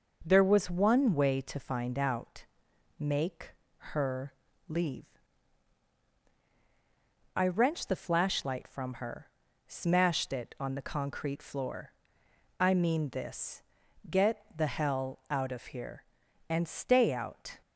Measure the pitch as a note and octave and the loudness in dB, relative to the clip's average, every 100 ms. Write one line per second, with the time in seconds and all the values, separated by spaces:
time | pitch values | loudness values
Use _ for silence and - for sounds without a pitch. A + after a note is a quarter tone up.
0 | _ _ D#3+ F#3+ F#3+ G3+ - F3 G#3 B3+ | _ _ 6 6 8 4 4 2 4 6
1 | C4+ D3 C#3 C3+ - B2+ - B2 B2 B2+ | 4 4 4 2 -4 -10 -4 -4 -2 -2
2 | C#3 A#2 - - - _ _ _ _ _ | -2 -2 -6 -18 -20 _ _ _ _ _
3 | D3 D3 E3+ _ - - _ _ - D3+ | -2 0 0 _ -20 -20 _ _ -6 -2
4 | C3+ C3 C#3 _ _ _ - D#3+ E3+ C3 | -2 -2 -8 _ _ _ -6 -2 -2 -4
5 | - _ _ _ _ _ _ _ _ _ | -14 _ _ _ _ _ _ _ _ _
6 | _ _ _ _ _ _ _ _ _ _ | _ _ _ _ _ _ _ _ _ _
7 | _ _ _ - F#3 F3+ B3+ F4 - F#3 | _ _ _ -2 0 2 2 0 -4 -6
8 | - E3+ F#3+ - C#3 C3 - - B2+ B2 | 0 0 0 -2 -4 -6 -8 -8 -8 -6
9 | A#2+ - - _ _ _ _ - E3+ F3+ | -8 -10 -16 _ _ _ _ -6 0 2
10 | F3+ E3 - C3 A#2 - C#3 C3+ - D3+ | 2 0 -4 -6 -8 -8 -6 -6 -6 -4
11 | C#3 - C#3+ C#3+ - C#3+ C3 A2+ - _ | -4 -4 -6 -6 -8 -6 -6 -8 -12 _
12 | _ _ _ _ _ _ F#3 F#3 E3+ D#3+ | _ _ _ _ _ _ 2 4 2 2
13 | D3 C3+ B2 - - - _ _ _ - | -2 -4 -6 -10 -12 -14 _ _ _ -20
14 | - F#3 G3+ A3 _ D#3 D3+ - D3+ C3+ | -2 2 2 0 _ -4 -4 0 0 0
15 | C3+ - _ C#3 C3 B2 - B2+ A#2+ A2+ | -4 -8 _ -2 -2 -6 -8 -10 -10 -12
16 | _ _ _ _ _ E3 E3+ - - B3+ | _ _ _ _ _ -2 -2 -6 2 4
17 | G#3 B2 A2+ - - - _ | 4 0 -6 -10 -16 -18 _